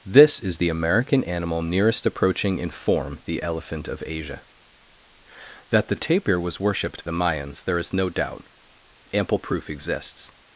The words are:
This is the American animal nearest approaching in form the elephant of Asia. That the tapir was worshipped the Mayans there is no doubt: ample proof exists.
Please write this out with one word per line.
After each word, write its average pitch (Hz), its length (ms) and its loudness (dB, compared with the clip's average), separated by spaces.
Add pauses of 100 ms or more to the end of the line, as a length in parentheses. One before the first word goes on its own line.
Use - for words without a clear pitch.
This 117 340 0
is 92 180 -4
the 87 120 0
American 87 560 0
animal 85 360 -2
nearest 95 440 2
approaching 95 520 0
in 85 140 -2
form 73 540 0
the 82 180 -2
elephant 82 440 -4
of - 180 -6
Asia. 78 360 -6 (1300)
That 107 200 6
the 104 60 2
tapir 107 440 4
was 87 200 0
worshipped - 460 0
the 85 80 -2
Mayans 78 520 0
there 87 140 2
is 85 140 -2
no 92 180 4
doubt: 71 360 -2 (640)
ample 104 260 4
proof - 320 -2
exists. - 640 -4 (240)